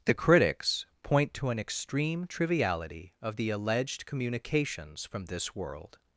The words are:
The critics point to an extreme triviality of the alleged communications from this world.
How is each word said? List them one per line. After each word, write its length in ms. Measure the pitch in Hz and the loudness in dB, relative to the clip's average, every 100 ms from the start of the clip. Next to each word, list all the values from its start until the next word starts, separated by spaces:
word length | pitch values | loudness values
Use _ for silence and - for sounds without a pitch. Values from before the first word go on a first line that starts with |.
The 100 | - | 2
critics 720 | 117 - 170 90 - - - - _ | 2 8 8 8 2 -4 -4 -8 _
point 320 | - 143 147 | 2 2 2
to 160 | - 135 | -2 -2
an 100 | 113 | -2
extreme 680 | 104 - - 135 156 170 175 | -4 -8 -4 -2 0 -2 -6
triviality 840 | - 165 170 101 85 80 82 - _ | -2 0 2 2 0 -4 -10 -14 _
of 140 | 113 | -6
the 160 | 110 110 | -2 -2
alleged 560 | 104 107 113 135 - - | 0 0 0 0 -6 -6
communications 1000 | 135 120 120 - 151 143 - 78 78 | -4 -2 -4 0 0 0 -6 -10 -12
from 200 | - 107 | -10 -8
this 320 | 90 87 - 101 | -6 -6 -6 -6
world. 420 | 80 76 82 - _ | -6 -8 -12 -20 _